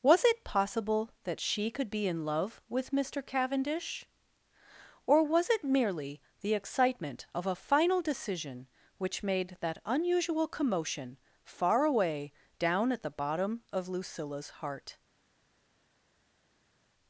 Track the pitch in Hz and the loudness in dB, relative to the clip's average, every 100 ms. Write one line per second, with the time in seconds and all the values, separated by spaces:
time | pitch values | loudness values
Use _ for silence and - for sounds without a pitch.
0 | 254 349 480 453 - 202 196 233 208 214 | 8 6 6 2 0 0 0 -2 0 0
1 | 220 _ - 160 - - 214 247 226 214 | -2 _ -6 -4 -4 -2 -2 -2 -4 -2
2 | 202 165 151 151 202 - _ 247 262 277 | -2 0 0 0 -2 -6 _ -4 0 -2
3 | 277 285 - 269 254 269 269 320 - - | -2 -6 -4 -2 0 0 0 -2 -4 -12
4 | - _ _ _ _ _ - - - - | -14 _ _ _ _ _ -20 -20 -20 -14
5 | - 302 302 330 349 453 277 269 226 175 | 2 4 6 2 2 0 2 2 2 -2
6 | 139 - _ _ 202 214 - - 262 254 | -6 -10 _ _ -2 -2 -2 2 2 2
7 | 156 120 - - 180 180 - 285 339 370 | -8 -8 -8 -6 -4 -6 2 2 4 2
8 | 320 - - 175 147 123 131 _ _ _ | 0 -4 -4 -6 -6 -12 -16 _ _ _
9 | 185 - 202 190 180 185 165 160 - 269 | -4 -2 -2 0 -2 -4 -4 -4 -2 0
10 | 349 359 339 311 311 - 277 185 156 - | 2 2 2 0 0 0 0 0 -2 -6
11 | 127 135 _ _ - - 175 226 302 254 | -8 -12 _ _ -20 -2 2 4 4 4
12 | 175 151 143 _ _ _ 170 180 247 254 | 2 0 -8 _ _ _ 0 2 2 0
13 | 156 - 143 160 196 226 _ 185 180 185 | -4 -4 -2 0 -2 -4 _ -6 -4 -6
14 | 185 - 147 143 - - 147 139 - - | -6 -8 -6 -6 -10 -8 -8 -8 -12 -20
15 | _ _ _ _ _ _ _ _ _ _ | _ _ _ _ _ _ _ _ _ _
16 | _ _ _ _ _ _ _ _ _ _ | _ _ _ _ _ _ _ _ _ _